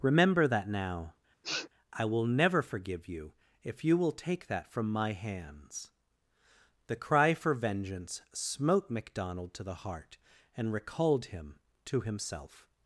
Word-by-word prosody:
Remember 170 +4 +7
that 105 -6 +1
now. 90 -5 -4 0.8
I 115 - -2
will 115 +1 +1
never 160 +7 +5
forgive 95 -8 -7
you 80 -3 -10 0.3
if - - -9
you 165 +1 +7
will 170 -3 +2
take 175 +4 -5
that 90 -7 -5
from 115 -3 -2
my 110 0 0
hands." 90 - -9 1.0
The - - -3
cry 150 +2 +6
for 160 -1 +1
vengeance 100 -6 -4
smote 175 +2 +1
Macdonald 90 -5 -6
to - - -9
the 95 -2 -8
heart, 80 - -11 0.4
and 115 -2 -2
recalled 135 +5 +1
him 75 -6 -13 0.3
to 130 - 0
himself. 110 -2 -7
110 Hz, 140 wpm, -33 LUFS, 90-145 Hz, 1.0 s, Remember